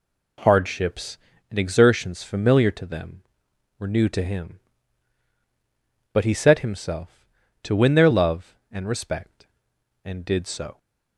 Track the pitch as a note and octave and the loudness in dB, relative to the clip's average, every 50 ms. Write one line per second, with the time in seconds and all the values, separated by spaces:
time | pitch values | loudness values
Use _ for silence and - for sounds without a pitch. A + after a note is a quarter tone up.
0 | _ _ _ _ _ _ _ - - A2 G2+ G2 F#2 - - - F#2 E2+ - - | _ _ _ _ _ _ _ 0 2 4 4 4 2 -2 -6 -4 -4 -6 -6 -8
1 | - - - _ _ _ _ _ _ _ - G#2 F#2+ F2+ - A#2 A#2 A#2+ A2+ - | -16 -16 -16 _ _ _ _ _ _ _ -4 -4 -4 0 4 6 6 6 6 2
2 | - F#2+ F2 - - - - G2+ G#2 A#2+ C3 C#3 A#2+ G#2 - - F#2+ F2 E2+ D#2+ | -6 -10 -12 -12 -12 -8 -6 0 2 4 4 4 4 0 -2 -4 -12 -10 -10 -12
3 | F2 E2+ F2 F#2 _ _ _ _ _ _ _ _ _ _ _ _ G2+ G2 G#2 A2+ | -12 -14 -18 -20 _ _ _ _ _ _ _ _ _ _ _ _ -8 -4 0 0
4 | A2 G#2 - G2 F#2 F2 G2+ F#2 E2 - - _ _ _ _ _ _ _ _ _ | 0 0 -2 -4 -4 -4 -6 -8 -8 -10 -16 _ _ _ _ _ _ _ _ _
5 | _ _ _ _ _ _ _ _ _ _ _ _ _ _ _ _ _ _ _ _ | _ _ _ _ _ _ _ _ _ _ _ _ _ _ _ _ _ _ _ _
6 | _ _ _ G#2+ G2 A2+ G#2 - - D3+ D3+ - - A#2 G2+ - - - E2+ D#2+ | _ _ _ -2 0 0 -2 4 4 4 4 4 2 -8 -8 -8 -8 -10 -10 -10
7 | F2 - _ _ _ _ _ _ _ _ _ _ - - G#2+ G2+ A#2 C3 D3 D#3 | -10 -16 _ _ _ _ _ _ _ _ _ _ -6 -4 2 2 4 4 6 4
8 | E3 D#3+ B2 G2+ F2 E2 E2+ F2 - _ _ _ _ _ G2+ G2 F#2+ G2+ A#2 - | 4 4 4 4 2 2 0 -4 -10 _ _ _ _ _ -12 -10 -6 -6 -6 -8
9 | - _ B2 - - _ _ _ _ _ _ _ _ _ _ _ _ _ _ _ | -6 _ -8 -10 -10 _ _ _ _ _ _ _ _ _ _ _ _ _ _ _
10 | _ F#2+ F#2 F#2 F2 - G2 F#2 F2 - - - D2 D2 - _ _ _ _ _ | _ -12 -12 -10 -4 -2 -4 -4 -4 -6 -12 -12 -12 -14 -14 _ _ _ _ _
11 | _ _ _ | _ _ _